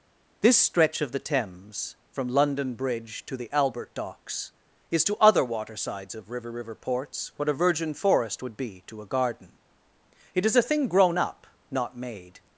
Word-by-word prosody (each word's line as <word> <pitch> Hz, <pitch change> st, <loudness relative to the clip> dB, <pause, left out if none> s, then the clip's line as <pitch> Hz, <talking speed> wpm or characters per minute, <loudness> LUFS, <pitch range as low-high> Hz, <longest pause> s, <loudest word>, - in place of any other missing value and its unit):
This 230 Hz, +2 st, +8 dB
stretch 160 Hz, -3 st, +5 dB
of 140 Hz, -5 st, -2 dB
the 135 Hz, -, -2 dB
Thames 105 Hz, -, -4 dB
from 125 Hz, -2 st, -4 dB
London 140 Hz, -1 st, +2 dB
Bridge 115 Hz, -3 st, -5 dB
to 130 Hz, -, -6 dB
the 120 Hz, -3 st, -9 dB
Albert 135 Hz, -5 st, 0 dB
Docks -, -, -7 dB, 0.4 s
is 165 Hz, -2 st, +4 dB
to 205 Hz, +1 st, +1 dB
other 215 Hz, -8 st, +8 dB
watersides 110 Hz, -3 st, -5 dB
of 110 Hz, 0 st, -13 dB
river 120 Hz, -1 st, -7 dB
river 115 Hz, -1 st, -8 dB
ports 125 Hz, +5 st, -4 dB
what 145 Hz, 0 st, -1 dB
a -, -, +2 dB
virgin 165 Hz, -1 st, +1 dB
forest 145 Hz, -, +1 dB
would 125 Hz, -4 st, -8 dB
be 100 Hz, -8 st, -8 dB
to 110 Hz, -1 st, -11 dB
a -, -, -15 dB
garden. 125 Hz, 0 st, -2 dB, 0.8 s
It 180 Hz, -, +1 dB
is 220 Hz, -, +3 dB
a 245 Hz, -, +7 dB
thing 295 Hz, +2 st, +1 dB
grown 180 Hz, -4 st, +4 dB
up, -, -, -3 dB, 0.2 s
not 125 Hz, -2 st, -3 dB
made. 105 Hz, -8 st, -10 dB
130 Hz, 175 wpm, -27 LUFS, 115-160 Hz, 0.8 s, This